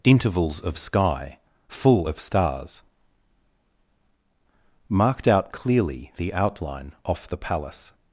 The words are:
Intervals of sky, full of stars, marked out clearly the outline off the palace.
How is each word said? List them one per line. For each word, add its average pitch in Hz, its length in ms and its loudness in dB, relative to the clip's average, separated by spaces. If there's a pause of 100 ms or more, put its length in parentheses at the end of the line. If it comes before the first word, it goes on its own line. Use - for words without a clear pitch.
Intervals 90 560 4
of 80 200 -6
sky, 71 580 0 (300)
full 117 400 2
of - 160 -6
stars, 71 600 -2 (2000)
marked 110 400 0
out 98 240 4
clearly 82 640 -2
the 90 180 -6
outline 73 600 -4 (120)
off - 220 -4
the 85 100 -6
palace. - 540 -8 (220)